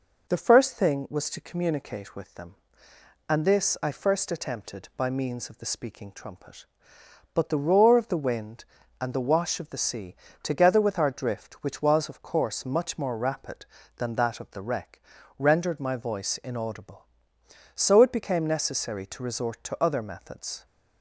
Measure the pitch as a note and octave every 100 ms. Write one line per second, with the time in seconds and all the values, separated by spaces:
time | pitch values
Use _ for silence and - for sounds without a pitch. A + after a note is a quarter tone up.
0 | _ _ _ - - A#3 C4 - F3+ C#3
1 | - D3 - - - E3+ F3 D3 - G#2+
2 | G2 - F#2+ - F2 - _ _ - -
3 | - _ - D3+ D#3 G3+ - - D#3 -
4 | G3+ G3 - E3 - A2+ - G2 - -
5 | B2+ C3 C3 B2 - A#2 A#2+ - A#2 -
6 | G2+ - G#2+ F2 - - - _ _ -
7 | - - _ - D#3+ D3 D3 G3 A3 A#3+
8 | G#3+ E3 C3+ A#2 G#2+ A#2 - _ _ _
9 | B2+ B2+ B2 D#3+ E3+ - D#3 B2+ - A2+
10 | F#2 - - - - C#3+ F3+ G#3 G#3 F#3+
11 | D3 - B2+ G2+ - - C#3+ - D3 D#3
12 | D#3 - - E3 A#2+ - C3 D3 F3 -
13 | C3+ A2+ B2 C3+ - - - - - -
14 | A#2+ A#2 A#2+ - G#2 G2 G#2 A#2 - _
15 | _ - - - C#3 D#3+ F3 D#3 C3 B2+
16 | A#2 G2+ G2 - - A#2+ A2+ G#2+ - -
17 | _ _ _ _ _ - - - - G3+
18 | B3 A#3 - F3 D#3+ D#3 - C3+ - G#2
19 | F#2+ - B2 A2+ A#2+ A2 - - D#3+ C#3
20 | G#2 F2 - - - - _ _ _ _